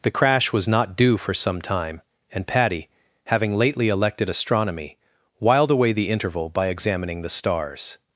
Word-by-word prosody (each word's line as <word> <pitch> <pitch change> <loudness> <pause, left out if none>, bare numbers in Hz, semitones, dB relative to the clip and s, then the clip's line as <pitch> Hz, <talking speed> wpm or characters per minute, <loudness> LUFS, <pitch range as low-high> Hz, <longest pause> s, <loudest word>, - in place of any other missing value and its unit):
The - - 0
crash 135 -2 +3
was 110 -3 0
not 110 -4 +1
due 125 0 +4
for 100 0 -5
some 90 -1 +1
time, 80 -3 -5 0.3
and 95 - -7
Patty, 90 -11 0 0.4
having 110 -2 0
lately 120 +1 +1
elected 105 +1 -1
astronomy, 95 - -1 0.4
whiled 140 +7 +4
away 125 -5 +3
the 105 -1 -2
interval 95 -7 -3
by 95 +3 -2
examining 90 -2 -3
the 85 - -8
stars. - - -1
105 Hz, 160 wpm, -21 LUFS, 90-115 Hz, 0.4 s, due